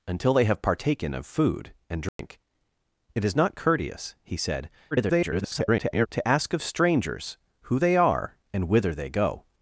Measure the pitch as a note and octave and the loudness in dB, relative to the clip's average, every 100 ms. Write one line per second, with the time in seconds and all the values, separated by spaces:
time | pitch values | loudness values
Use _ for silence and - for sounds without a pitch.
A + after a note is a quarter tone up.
0 | - F2+ B2+ C3+ G#2+ G#2 - F2 C#3+ D3+ | -6 0 2 4 4 2 0 0 0 -2
1 | D#2+ C2 - - D3 D2+ - - _ E2+ | -4 -6 -6 0 0 0 -8 -20 _ -6
2 | D#2+ - - - _ _ _ _ _ _ | -6 -10 -16 -18 _ _ _ _ _ _
3 | _ A2+ G2+ G#2+ F#3 - - D#3 D2+ - | _ -2 0 0 0 0 0 0 -2 -8
4 | - - - - - C#2+ - _ _ - | -16 -16 -10 -6 -4 -6 -8 _ _ -2
5 | G3 E3+ F3 F#2 - - - A2+ - G2+ | 2 2 2 -2 -4 -4 0 2 2 0
6 | A#2 - - C#3+ - E3 - - F3 D#3 | 0 -2 0 0 0 -6 -6 0 2 2
7 | D#2+ G#1+ - - _ _ - B2+ F3 F3+ | 0 -8 -12 -16 _ _ -4 0 4 4
8 | E3+ D2+ - _ _ G2+ E2+ A2 G2 D2+ | 4 2 -4 _ _ -4 2 4 2 -4
9 | C#2 G2+ G2 - _ _ | -4 0 0 -2 _ _